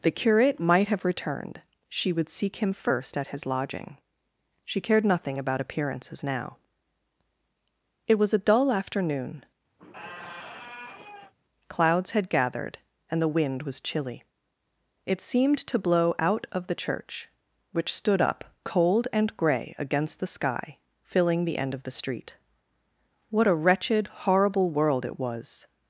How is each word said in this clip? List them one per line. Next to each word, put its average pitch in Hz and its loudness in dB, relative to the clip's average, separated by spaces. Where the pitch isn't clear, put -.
The 165 2
curate 233 2
might 175 4
have 202 -2
returned: - -4
she - -2
would 160 -2
seek - -4
him 196 -2
first - -4
at 139 -4
his - -10
lodging. 135 -6
She - -4
cared 214 2
nothing 170 0
about 135 -2
appearances 135 -6
now. 131 -4
It 220 6
was 208 2
a 208 0
dull 254 4
afternoon. 156 -2
Clouds 170 2
had 202 -2
gathered, - 0
and 165 0
the 160 2
wind 139 0
was 143 -6
chilly. 127 -6
It 190 0
seemed 269 2
to - -2
blow 170 4
out 196 0
of 180 -4
the 170 -2
church, - -8
which 165 -2
stood 196 2
up - 0
cold 185 2
and 214 0
gray 139 0
against 147 -2
the 185 -4
sky, - -4
filling 170 2
the 170 -2
end 135 -2
of 135 -8
the - -6
street. - -8
What 220 2
a 185 6
wretched, 190 2
horrible 190 2
world 147 2
it 120 -6
was! 120 -6